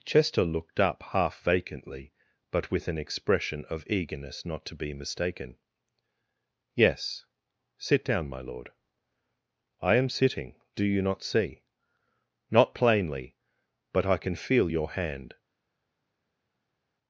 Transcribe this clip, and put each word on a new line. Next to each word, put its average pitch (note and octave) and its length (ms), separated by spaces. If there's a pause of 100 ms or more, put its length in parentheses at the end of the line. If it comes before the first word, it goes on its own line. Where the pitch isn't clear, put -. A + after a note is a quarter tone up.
Chester - 380
looked E2 360
up F#2+ 320
half F2+ 300
vacantly C#2+ 720 (380)
but E2+ 180
with F#2 180
an E2 100
expression D#2 720
of D#2+ 180
eagerness D2+ 580
not D#2+ 200
to - 100
be D#2 180
mistaken. C#2 640 (1160)
"Yes. - 500 (520)
Sit - 280
down, F2 240
my C2 120
lord." B1 300 (1080)
"I F#2 140
am C3 140
sitting. D#2 460 (200)
Do G2+ 100
you G2 160
not F#2+ 220
see?" - 400 (880)
"Not A#2 240
plainly; F2 600 (580)
but F#2 120
I F#2+ 120
can F#2 180
feel A#2 340
your D#2+ 240
hand." C#2+ 440 (1700)